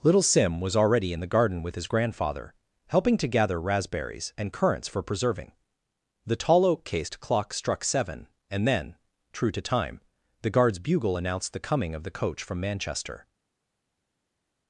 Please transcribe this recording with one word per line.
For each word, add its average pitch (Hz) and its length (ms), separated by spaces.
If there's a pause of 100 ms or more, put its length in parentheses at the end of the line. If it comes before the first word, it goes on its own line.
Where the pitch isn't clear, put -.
Little 175 200
Sim 87 360
was 92 160
already 107 380
in 85 80
the 90 60
garden 101 360
with 85 120
his 87 120
grandfather, 87 680 (340)
helping 240 300
to 151 100
gather 107 340
raspberries 85 760
and 101 160
currants 131 340
for 95 160
preserving. 101 480 (760)
The 113 120
tall 180 280
oak 175 200
cased - 340
clock 104 340
struck - 300
seven, 90 440 (220)
and 101 160
then, 101 300 (380)
true 113 180
to 95 100
time, 87 400 (400)
the 110 100
guard's 120 280
bugle 110 380
announced 90 360
the - 140
coming 92 300
of 78 80
the 82 80
coach - 320
from 90 160
Manchester. 95 680 (1400)